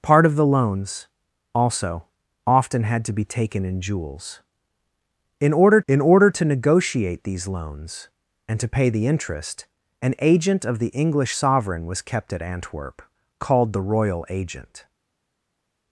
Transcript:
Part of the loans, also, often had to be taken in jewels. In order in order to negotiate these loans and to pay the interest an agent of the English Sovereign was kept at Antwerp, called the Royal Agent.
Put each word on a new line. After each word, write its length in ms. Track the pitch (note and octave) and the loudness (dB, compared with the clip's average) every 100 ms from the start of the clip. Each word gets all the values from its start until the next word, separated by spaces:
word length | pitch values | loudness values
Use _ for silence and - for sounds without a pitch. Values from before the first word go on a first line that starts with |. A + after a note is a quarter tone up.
Part 240 | - D#3 | 6 6
of 100 | E3 | 6
the 100 | D3 | 2
loans, 640 | D3 C#3 A2+ G2 G2 - - _ _ _ _ | 2 2 0 -2 -8 -14 -18 _ _ _ _
also, 520 | A#2+ A#2+ - F2+ E2+ - _ _ _ - | -2 -2 -2 -6 -8 -12 _ _ _ 2
often 360 | C3 - B2 | 2 2 -4
had 220 | A2 A#2 | -2 -2
to 80 | A2 | -4
be 100 | G#2 | -6
taken 400 | G#2 - A2 G2+ | -6 -4 -4 -4
in 160 | F#2 F#2 | -4 -6
jewels. 600 | F#2 G2 D#2 C#2+ - - _ _ _ _ _ _ _ _ _ _ | -4 -6 -8 -12 -16 -20 _ _ _ _ _ _ _ _ _ _
In 140 | C#3+ | 0
order 260 | D#3 G3 G#3+ - | 4 6 6 4
in 140 | C#3 | 2
order 280 | D3 F#3+ G3+ | 6 8 6
to 140 | - | 4
negotiate 800 | D#3 C3+ C#3+ F3 - B2+ F#2+ F2 | 0 2 4 2 2 -2 -2 -4
these 240 | - F#2 F#2 | -8 -8 -6
loans 600 | F#2 D#2 D2 D#2+ - - _ _ _ - | -8 -8 -12 -14 -16 -20 _ _ _ -8
and 140 | A2 | -6
to 80 | A#2 | -4
pay 220 | C3+ B2+ | 0 0
the 160 | A2 A#2 | 0 0
interest 600 | D#3 - D2+ - - - _ _ _ | -2 -4 -10 -10 -16 -20 _ _ _
an 120 | B2+ - | -4 0
agent 460 | D3+ F3 F3 G3 | 2 4 2 -2
of 140 | - A#2 | -2 -2
the 100 | A#2 | -4
English 480 | B2+ D#3+ D3 B2+ | 0 0 0 -2
Sovereign 520 | - C#3 C3+ G2+ E2+ E2 | 0 2 2 0 -6 -6
was 160 | F#2 | -10
kept 300 | - A#2 - | -6 -8 -6
at 100 | F2 | -10
Antwerp, 600 | E2+ F2+ - D#2 C#2 - - _ _ _ | -8 -10 -10 -12 -12 -14 -20 _ _ _
called 340 | - B2+ A#2 | 0 2 2
the 80 | G2+ | -2
Royal 440 | F#2+ A2 G#2 E2+ - | -2 0 0 -4 -6
Agent. 560 | F#2+ F2+ C2+ - - _ _ _ _ _ _ _ _ _ _ _ | -8 -8 -12 -18 -20 _ _ _ _ _ _ _ _ _ _ _